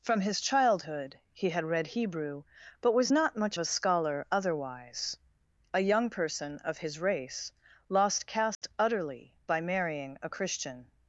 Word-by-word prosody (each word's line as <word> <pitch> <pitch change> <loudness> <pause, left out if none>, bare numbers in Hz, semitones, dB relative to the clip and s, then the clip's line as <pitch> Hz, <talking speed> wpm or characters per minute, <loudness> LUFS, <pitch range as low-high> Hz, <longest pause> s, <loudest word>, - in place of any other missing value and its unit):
From 230 -3 +2
his 200 -1 0
childhood 155 - +2
he 190 -2 -1
had 170 0 0
read 165 0 0
Hebrew, 155 -8 -4 0.4
but 240 -1 +5
was 255 +1 +5
not 310 -1 +5
much 210 -4 -1
a 170 - 0
scholar 160 -5 +2
otherwise. 135 - -2 0.6
A 185 - +4
young 215 +5 +4
person 155 -6 -3
of 160 -1 -4
his 155 -2 -6
race 175 -9 -2 0.4
lost 195 +1 +3
caste 220 -2 -1
utterly 185 - 0
by 165 -1 +2
marrying 165 -6 -2
a 160 - -6
Christian. 130 -10 -4
175 Hz, 145 wpm, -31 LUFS, 150-205 Hz, 0.6 s, but